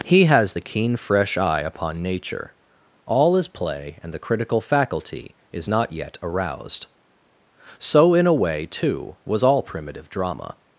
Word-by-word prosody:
He 185 +1 +7
has 115 - +5
the 85 - -5
keen, 115 +6 -2
fresh 100 -3 +1
eye - - +1
upon 80 +1 -6
nature; 90 0 -6 0.5
all 155 +7 +4
is 185 -2 +2
play, 70 - -7
and 85 -1 -11
the - - -8
critical 115 -1 -1
faculty 140 -1 -2 0.2
is 85 +5 -6
not 110 -2 0
yet 80 - -9
aroused. 90 -1 -5 0.9
So 165 +4 +6
in 175 +1 +5
a 170 - +6
way, 80 - 0
too, - - -4
was 110 - -2
all 135 +2 +4
primitive 75 -2 -12
drama. 90 -2 -6
110 Hz, 155 wpm, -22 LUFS, 85-140 Hz, 0.9 s, He